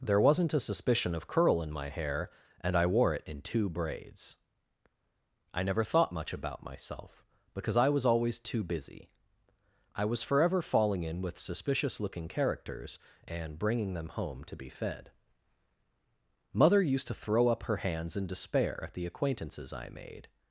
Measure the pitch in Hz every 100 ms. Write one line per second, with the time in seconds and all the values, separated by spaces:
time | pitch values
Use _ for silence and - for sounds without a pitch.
0 | 107 101 123 151 170 147 - 104 - 120
1 | - 82 - - 170 85 78 76 71 78
2 | 73 71 87 _ _ _ 90 87 87 104
3 | 107 73 - 73 - 117 101 82 80 64
4 | - - - - _ _ _ _ _ _
5 | _ _ _ _ _ - 95 95 110 170
6 | 165 85 - 73 71 - - 67 - -
7 | - - _ _ _ - - 107 135 147
8 | 120 117 120 117 - 117 87 82 - -
9 | - _ _ _ _ _ _ _ _ -
10 | 107 117 - 139 170 185 - 117 107 98
11 | 82 85 90 - - 87 - 135 135 -
12 | 101 87 82 - 135 78 - 60 60 -
13 | - _ - 85 78 78 107 120 101 87
14 | 80 - 85 64 - - - - 104 71
15 | 76 _ _ _ _ _ _ _ _ _
16 | _ _ _ _ _ 98 151 202 170 131
17 | - 104 - 110 123 113 - 101 95 80
18 | 82 101 95 92 - 139 92 - 80 -
19 | 87 - 139 127 80 - 78 65 53 50
20 | - - - _ _